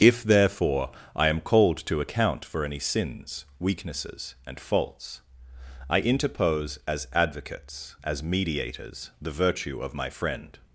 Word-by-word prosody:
If 120 +2 +9
therefore 100 - +4 0.3
I 75 +1 +5
am 80 +1 +2
called 105 -8 +6
to 80 -2 0
account - - 0
for 80 -2 -4
any 70 -1 -6
sins, 70 0 -3
weaknesses 95 -8 -4
and - - -10
faults, 65 0 -3 0.7
I - - +5
interpose 80 - +1
as 75 -1 -3
advocates, 75 -3 -2
as 75 -1 -3
mediators, 85 -2 -3
the 80 - -6
virtue 90 +4 0
of - - -7
my - - -4
friend. - - -5
80 Hz, 135 wpm, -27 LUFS, 75-95 Hz, 0.7 s, If